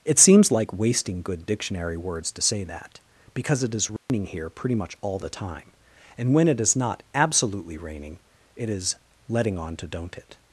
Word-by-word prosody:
It 155 -2 +3
seems 195 +5 +11
like 110 -2 0
wasting 110 -3 -1
good 85 -2 -8
dictionary 90 -5 -5
words 85 -1 -6
to 90 - -15
say 100 +3 +2
that, 85 -1 -15 0.3
because 130 +1 -2
it 120 -3 -3
is 105 -3 -1
raining 110 -1 -5
here 80 -3 -10
pretty 125 +7 -4
much 100 -6 -6
all 95 -1 -5
the - - -10
time, - - -12 0.4
and 125 +3 0
when 160 +2 +5
it 150 -7 +2
is 110 +2 +4
not 125 -3 -3
absolutely 115 - +1
raining, 75 +1 -14 0.4
it 120 -2 -7
is 95 -3 -2 0.3
letting 115 -5 -2
on 80 0 -10
to - - -11
don't 85 0 -11
it. - - -20
100 Hz, 195 wpm, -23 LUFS, 85-120 Hz, 0.4 s, seems